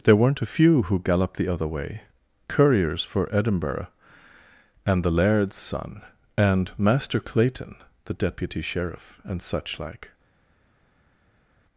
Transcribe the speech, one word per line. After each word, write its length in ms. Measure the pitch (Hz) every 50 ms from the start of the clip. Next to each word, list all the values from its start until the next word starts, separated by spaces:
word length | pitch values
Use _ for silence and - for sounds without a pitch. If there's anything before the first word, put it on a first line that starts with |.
| _
There 120 | - 107
weren't 260 | 104 117 131 139 -
a 60 | 113
few 360 | - - - 160 165 165 135 101
who 160 | 85 98 90
galloped 380 | 90 92 87 90 92 90 -
the 120 | - 90 87
other 200 | 90 80 80 78
way, 340 | 80 73 71 85 101 110 - _ _ _ _ _ _ _ _ -
couriers 560 | - - 143 147 131 101 90 76 82 80 -
for 240 | - - 101 87 - -
Edinburgh, 540 | 101 107 117 104 87 82 71 64 - - - _ _ _ _ - - - - - - - - _ _ _ _ _ _ _
and 180 | 101 95 90 85
the 60 | 87
laird's 460 | 82 85 90 104 110 107 101 98 -
son, 460 | - - - - - - - - 101 - - _ _ _ _ _ -
and 340 | 104 98 95 92 92 - - -
Master 420 | 101 101 120 143 - - - 117
Clayton, 560 | - - - 117 113 131 127 - - - - - - _ _ _ _
the 80 | - 87
deputy 480 | - 101 87 - - 92 - - 80
sheriff, 580 | 78 - - 87 87 85 78 - - - - _ _
and 180 | - 98 85
such 360 | - - - 78 - - - -
like. 340 | 78 78 - - - - _ _ _ _ _ _ _ _ _ _ _ _ _ _ _ _ _ _ _ _ _ _ _ _ _ _ _ _ _ _ _ _ _